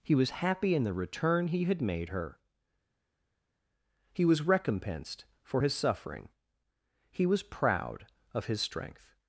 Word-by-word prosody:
He 155 - +4
was 130 -2 +2
happy 185 +1 +2
in 150 -6 +2
the 105 -4 -1
return 160 - 0
he 180 +1 0
had 190 -3 0
made 85 -7 -2
her, 90 -5 -6 1.7
he 180 - +1
was 165 -2 +6
recompensed 115 - 0 0.2
for 130 - -1
his 140 +1 +2
suffering, 150 - -2 0.8
he 180 - +1
was 200 +1 +2
proud 60 - -1 0.3
of - - -3
his 110 -2 -2
strength. - - -6
150 Hz, 140 wpm, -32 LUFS, -, 1.7 s, was